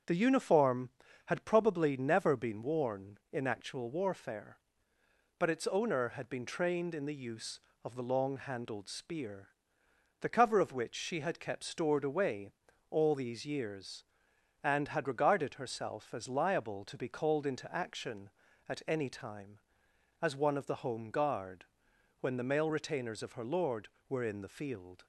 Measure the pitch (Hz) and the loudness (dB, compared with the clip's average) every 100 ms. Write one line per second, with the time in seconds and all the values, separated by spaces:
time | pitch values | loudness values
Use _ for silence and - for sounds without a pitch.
0 | - 170 240 269 - 160 135 123 127 _ | 0 4 6 4 8 8 8 2 -6 _
1 | - - - 170 - 220 214 175 156 131 | -20 -20 -4 -4 6 6 6 4 2 2
2 | 131 185 185 131 120 104 117 160 131 101 | 4 4 4 2 0 -4 -2 0 0 -2
3 | 98 104 _ - 135 113 - 139 117 156 | -10 -18 _ -2 0 -2 -4 -6 -4 -2
4 | 196 170 - 107 - - _ _ _ _ | -2 -2 -6 -8 -10 -20 _ _ _ _
5 | _ _ _ _ 165 160 226 190 226 139 | _ _ _ _ 0 0 -2 0 0 0
6 | 120 123 123 131 120 - 175 175 175 160 | 0 -4 -8 -8 -6 -2 0 0 -4 -4
7 | 143 147 123 113 - - _ _ 127 123 | -6 -6 -8 -8 -10 -12 _ _ -10 -6
8 | 123 131 135 131 139 123 120 107 95 - | 0 2 2 -2 -6 -8 -6 -8 -8 -12
9 | - 165 113 98 98 _ _ _ _ _ | -8 -8 -8 -10 -18 _ _ _ _ _
10 | _ _ 156 226 233 214 160 131 113 - | _ _ -2 6 6 6 4 0 -4 -4
11 | - 170 151 156 - - - - 156 147 | -6 -4 -4 -4 -6 -6 -6 0 4 4
12 | 139 151 190 104 98 _ _ _ _ 160 | 2 2 0 0 -10 _ _ _ _ 4
13 | 156 139 120 113 135 147 110 98 95 - | 4 4 -2 -4 -4 -2 -2 -6 -12 -14
14 | _ _ _ _ _ _ 147 143 143 151 | _ _ _ _ _ _ 2 2 2 0
15 | 131 117 147 196 135 - 127 - 113 107 | -2 4 4 6 2 -6 -8 -6 -6 -8
16 | - 131 107 127 175 175 113 101 101 - | -10 -10 -4 0 2 2 -2 -8 -10 -8
17 | 123 - 156 151 143 127 - 165 180 - | -8 -2 0 2 0 -4 -6 -6 -4 -6
18 | 143 104 101 _ _ _ - 131 - 160 | -8 -8 -14 _ _ _ -10 -8 -2 -2
19 | 131 - 120 104 98 104 _ _ _ _ | -2 -6 -12 -12 -16 -20 _ _ _ _
20 | _ _ 165 139 147 143 135 143 139 113 | _ _ -2 2 2 2 -2 -4 -2 -4
21 | 110 151 147 113 95 92 - _ _ _ | -4 0 0 0 -6 -14 -20 _ _ _
22 | _ _ 139 127 123 143 156 156 - 147 | _ _ -2 -2 0 2 2 0 -2 -4
23 | 120 107 113 - 117 175 165 113 - _ | -4 -8 -10 -8 -2 0 0 -2 -6 _
24 | _ 131 117 101 95 - 147 107 90 90 | _ -2 -2 -4 -8 -8 -6 -6 -10 -18